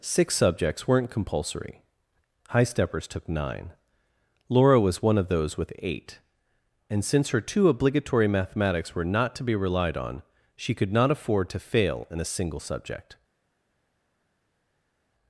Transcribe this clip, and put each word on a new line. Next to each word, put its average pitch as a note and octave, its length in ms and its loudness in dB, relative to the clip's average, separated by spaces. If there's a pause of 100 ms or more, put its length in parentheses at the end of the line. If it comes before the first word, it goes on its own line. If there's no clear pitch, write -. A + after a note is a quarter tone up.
Six - 320 0
subjects F2+ 520 0
weren't B2+ 240 2
compulsory; - 720 -6 (680)
high A#2+ 140 2
steppers F2 440 -2
took - 220 -10
nine. C#2+ 440 -6 (760)
Laura B2+ 320 6
was F#2+ 220 0
one G#2+ 160 4
of F2+ 100 -2
those D#2+ 280 0
with E2 200 -4
eight, - 420 -8 (680)
and G#2 160 -2
since C#3+ 240 0
her B2 100 0
two F#3+ 300 2
obligatory C3 580 0
mathematics G2 680 -2
were F2 100 -2
not A2+ 300 0
to - 80 -10
be A#2+ 100 0
relied F2+ 420 0
on, B1 280 -8 (320)
she - 180 -6
could G2+ 180 -2
not A#2+ 200 4
afford G2+ 400 0
to G2+ 80 -8
fail E2 500 0
in E2 100 -6
a E2 60 -4
single D#2 340 -4
subject. - 600 -10 (2000)